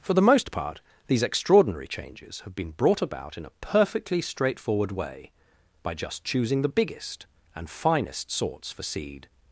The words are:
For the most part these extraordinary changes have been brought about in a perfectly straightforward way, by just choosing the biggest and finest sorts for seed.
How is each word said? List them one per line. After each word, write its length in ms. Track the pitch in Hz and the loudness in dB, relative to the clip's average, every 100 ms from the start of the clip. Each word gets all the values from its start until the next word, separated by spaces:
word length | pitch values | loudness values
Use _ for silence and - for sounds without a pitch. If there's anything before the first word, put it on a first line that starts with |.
For 120 | - | 2
the 60 | 185 | 6
most 300 | 202 269 - | 8 6 4
part 300 | - 73 - _ _ - | -6 -6 -10 _ _ 0
these 160 | 123 | 0
extraordinary 640 | 113 - - 202 147 78 67 | 2 -2 6 6 6 -2 -8
changes 540 | - 65 64 - - - | -10 -12 -16 -16 -14 -10
have 100 | 92 | -8
been 160 | 82 | -8
brought 300 | 80 139 202 | 2 2 2
about 340 | - 69 71 - | -2 -6 -10 -12
in 80 | |
a 80 | 76 _ | -14 _
perfectly 640 | - 208 202 220 - 180 | 0 4 4 0 -2 -4
straightforward 720 | - - 131 - - 104 101 | -4 0 0 0 -2 0 0
way, 400 | 95 78 67 67 _ _ _ _ _ | -2 -6 -8 -18 _ _ _ _ _
by 120 | 85 | -8
just 300 | 82 - - | -6 -8 -8
choosing 380 | - 131 117 135 | -2 0 2 2
the 60 | 139 | 2
biggest 600 | 226 185 - - - - _ _ - | 2 0 -4 -12 -14 -18 _ _ -12
and 120 | 85 | -12
finest 600 | - 160 160 82 - - | 0 2 2 0 -8 -8
sorts 420 | - 92 65 - | -4 -4 -6 -14
for 100 | - | -10
seed. 460 | - - 71 69 - _ _ | -8 -6 -8 -12 -18 _ _